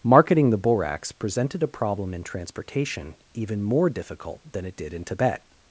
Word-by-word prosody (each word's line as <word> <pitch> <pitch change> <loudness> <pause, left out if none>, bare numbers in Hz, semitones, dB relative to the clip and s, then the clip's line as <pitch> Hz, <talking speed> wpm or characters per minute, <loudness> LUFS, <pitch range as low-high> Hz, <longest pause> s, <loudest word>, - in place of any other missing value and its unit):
Marketing 150 +3 +8
the 110 - +4
borax 95 -9 +1
presented 125 - -3
a 155 - +3
problem 100 -6 -3
in 90 -1 -8
transportation 90 - -6 0.2
even 110 -2 -4
more 130 - +3
difficult - - -7
than 95 - -6
it 95 +1 -10
did 80 -1 -9
in 85 - -8
Tibet. - - -1
110 Hz, 170 wpm, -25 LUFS, 95-140 Hz, 0.2 s, Marketing